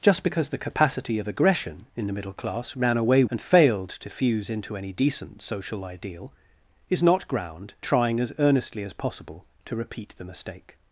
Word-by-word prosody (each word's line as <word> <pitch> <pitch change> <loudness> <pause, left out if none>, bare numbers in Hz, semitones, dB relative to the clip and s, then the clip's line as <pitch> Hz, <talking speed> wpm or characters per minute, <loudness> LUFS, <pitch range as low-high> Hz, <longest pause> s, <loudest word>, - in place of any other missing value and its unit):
Just 200 -4 +5
because 160 -4 0
the - - -4
capacity 130 -7 +1
of 105 - -6
aggression 115 - +1
in 110 -4 -3
the 100 - -4
middle 100 -1 -7
class 120 +5 -6
ran 120 -1 +3
away 130 +3 +5
and - - -3
failed 125 - +6
to - - -10
fuse 110 -2 -1
into 110 -1 -5
any 95 -1 -7
decent 140 +8 -1
social 100 -1 -6
ideal, 90 -1 -11 0.6
is 185 - +1
not 175 +2 +4
ground 90 - -6
trying 120 -1 +2
as 125 -2 -2
earnestly 135 -7 +2
as 100 -3 -9
possible - - -7 0.2
to - - -6
repeat 115 -1 -8
the - - -10
mistake. 90 -1 -9
115 Hz, 180 wpm, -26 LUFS, 100-135 Hz, 0.6 s, failed